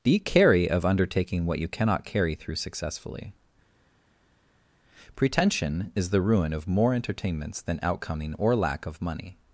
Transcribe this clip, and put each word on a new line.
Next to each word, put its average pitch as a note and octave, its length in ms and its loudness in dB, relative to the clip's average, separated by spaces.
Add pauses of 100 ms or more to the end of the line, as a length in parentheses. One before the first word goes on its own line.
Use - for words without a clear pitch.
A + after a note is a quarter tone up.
Be D3 140 4
chary B2+ 500 6
of E2 160 2
undertaking F#2 600 0
what E2 140 -2
you D#2+ 80 -4
cannot A2 380 -2
carry F2 280 0
through D#2+ 220 -8
successfully. - 800 -10 (1800)
Pretension C3+ 800 0
is F2+ 160 -2
the G2 120 4
ruin F2+ 320 2
of D#2 120 -6
more G#2+ 280 2
entertainments F#2+ 680 -4
than E2+ 220 -4
outcoming D#2 540 -4
or A#2 200 0
lack D#2 300 -2
of - 160 -8
money. F2 340 -6 (180)